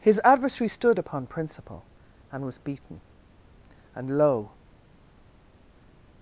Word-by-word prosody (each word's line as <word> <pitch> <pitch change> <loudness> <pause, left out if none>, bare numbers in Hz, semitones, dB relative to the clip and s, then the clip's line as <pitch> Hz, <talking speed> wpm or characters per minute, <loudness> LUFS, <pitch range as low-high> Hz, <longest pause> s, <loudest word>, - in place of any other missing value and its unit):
His 215 0 +5
adversary 260 -2 +5
stood 230 -1 +2
upon 145 -6 -6
principle 155 +3 -10 0.4
and 135 0 -9
was 130 -1 -7
beaten; 140 -2 -12 1.0
and 130 +3 -5
lo! 140 -8 +2
150 Hz, 95 wpm, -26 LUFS, 135-220 Hz, 1.0 s, His